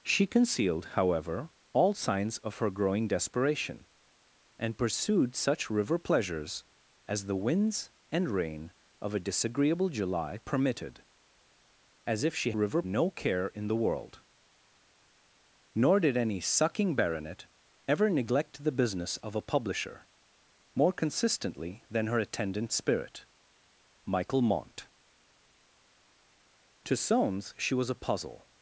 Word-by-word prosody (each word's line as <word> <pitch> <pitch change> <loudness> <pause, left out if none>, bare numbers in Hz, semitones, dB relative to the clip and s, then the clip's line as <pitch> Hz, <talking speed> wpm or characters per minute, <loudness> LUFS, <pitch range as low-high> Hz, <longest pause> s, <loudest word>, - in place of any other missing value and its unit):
She 200 - +5
concealed, 235 - +2
however, 85 - 0 0.2
all 190 +3 +6
signs 105 - -1
of 110 - -8
her 110 -3 0
growing 100 +3 +1
desperation, 135 +7 0 0.7
and 115 -1 -3
pursued 125 - +2
such 140 +3 +1
river 105 +9 +1
pleasures 85 - -1 0.4
as 100 -1 -2
the 100 0 -2
winds 190 - +1 0.2
and 170 -4 0
rain 80 -4 -4 0.3
of 105 0 -5
a - - +1
disagreeable 140 - +1
July 95 - -3
permitted, 130 - -2 1.0
as 115 +2 -1
if 160 +1 +1
she 120 - 0
river 105 -1 +1
no 110 - +1
care 95 - -1
in 105 0 -7
the 110 - +1
world; 115 - -2 1.5
nor 140 - +6
did 150 -8 +3
any 110 -6 +1
"sucking 165 - +3
baronet" 80 -1 -2 0.4
ever 155 +10 +4
neglect 145 - 0
the 155 - +2
business 105 -10 0
of 110 -1 -9
a 105 - -1
publisher 115 -10 -3 0.7
more 185 - +4
consistently 120 - -1
than 110 0 0
her 115 +2 +1
attendant 105 +1 -3
spirit, - - -1 0.8
Michael 100 +8 +1
Mont. 110 -4 -1 1.9
To - - +1
Soames 95 +1 +1
she - - 0
was 125 -1 +1
a 130 - -1
puzzle. - - -5
115 Hz, 125 wpm, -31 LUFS, 100-145 Hz, 1.9 s, all